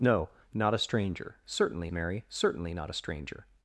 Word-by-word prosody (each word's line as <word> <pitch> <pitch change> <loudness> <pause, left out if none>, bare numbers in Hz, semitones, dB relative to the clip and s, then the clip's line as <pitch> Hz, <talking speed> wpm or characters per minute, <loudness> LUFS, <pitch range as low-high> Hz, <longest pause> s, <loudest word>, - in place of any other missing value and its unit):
"No, 110 -11 +6 0.2
not 105 0 +4
a - - +5
stranger," 100 -6 0
certainly 85 0 +1
Mary; 85 +5 -2
"certainly 85 0 +1
not 85 - -5
a - - -9
stranger." 75 -4 -6
85 Hz, 165 wpm, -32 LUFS, 85-105 Hz, 0.2 s, No